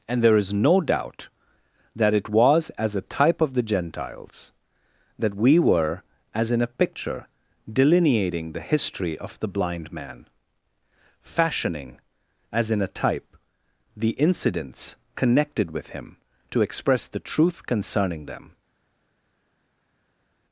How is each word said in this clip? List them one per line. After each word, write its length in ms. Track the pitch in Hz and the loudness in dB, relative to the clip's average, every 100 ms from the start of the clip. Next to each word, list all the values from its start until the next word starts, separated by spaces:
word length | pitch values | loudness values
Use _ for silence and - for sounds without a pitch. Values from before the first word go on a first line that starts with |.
| - | -2
And 160 | 123 | 2
there 140 | 117 107 | 6 4
is 160 | 95 | 2
no 280 | 101 127 190 | 0 2 2
doubt 480 | 139 73 57 - - _ _ _ _ _ _ 110 | 2 -4 -4 -14 -20 _ _ _ _ _ _ 0
that 180 | 107 | 2
it 160 | 104 104 | 2 2
was 400 | 107 123 160 - - | 4 6 4 0 -4
as 180 | 110 101 | -4 -4
a 60 | |
type 400 | - - 147 165 | -6 2 2 4
of 120 | 147 | 0
the 80 | 127 | 0
Gentiles 920 | 113 98 87 78 65 53 50 - - _ _ _ _ _ _ - | 0 -2 -2 -8 -10 -10 -14 -14 -16 _ _ _ _ _ _ -4
that 160 | 110 | -4
we 260 | 98 120 165 | 2 4 6
were 440 | 135 87 78 95 _ _ _ | 4 4 2 -4 _ _ _
as 180 | 110 113 | -4 0
in 100 | 117 | 0
a 60 | 120 | -2
picture 600 | - 180 - - 69 - _ _ _ - | 0 -2 -2 -6 -8 -10 _ _ _ -4
delineating 800 | 110 139 180 165 117 92 85 82 | 2 4 4 4 2 0 -2 -6
the 80 | 80 | -10
history 560 | - 151 - - 90 78 | -2 -2 -2 -4 -4 -4
of 200 | 92 - | -10 -8
the 80 | 104 | -6
blind 440 | 95 87 87 78 | -4 -4 -4 -8
man, 340 | 80 69 120 - _ _ _ _ _ _ _ _ _ | -12 -12 -16 -20 _ _ _ _ _ _ _ _ _
fashioning, 760 | - - 165 - 104 78 65 64 _ _ _ _ _ | -6 -2 0 -2 -4 -6 -10 -18 _ _ _ _ _
as 200 | 113 110 | -4 0
in 100 | 104 | 0
a 60 | 98 | -2
type, 480 | - 123 76 _ _ _ _ _ _ _ - | -2 -2 -2 _ _ _ _ _ _ _ -4
the 140 | 113 | -4
incidents 840 | - 156 180 120 87 69 - - - _ - | 2 0 2 0 -2 -8 -8 -8 -8 _ -2
connected 560 | 123 127 147 - 87 | 2 2 0 -4 -4
with 180 | 78 - | -4 -10
him 280 | 78 62 - _ _ _ | -14 -14 -20 _ _ _
to 120 | 123 | -2
express 440 | 104 - - 127 - | 0 0 0 0 -2
the 140 | 101 | -8
truth 460 | - - 175 - - | -4 0 0 0 -4
concerning 600 | 113 95 110 95 80 71 | -2 0 0 0 -4 -10
them. 300 | 64 - _ _ _ _ _ _ _ _ _ _ _ _ _ _ _ _ _ _ _ _ | -14 -16 _ _ _ _ _ _ _ _ _ _ _ _ _ _ _ _ _ _ _ _